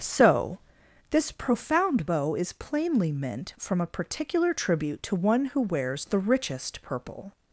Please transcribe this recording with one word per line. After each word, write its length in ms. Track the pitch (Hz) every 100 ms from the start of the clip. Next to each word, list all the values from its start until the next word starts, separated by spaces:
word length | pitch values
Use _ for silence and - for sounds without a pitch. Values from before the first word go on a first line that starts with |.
So! 580 | - - 220 127 - 185 _ _ _ _ _
This 200 | 302 -
profound 760 | - - 240 - 311 381 262
bow 300 | 156 165 143
is 180 | 156 180
plainly 580 | - - 294 339 277 165
meant 440 | 143 135 110 - -
from 220 | - 180
a 60 | 170
particular 680 | - - - 302 349 349
tribute 500 | - - 165 151 147
to 120 | -
one 320 | 185 196 240 269
who 140 | 277
wears 440 | 214 160 127 139
the 140 | - 202
richest 640 | 196 262 - 131 - -
purple. 500 | - 123 - - 196 _ _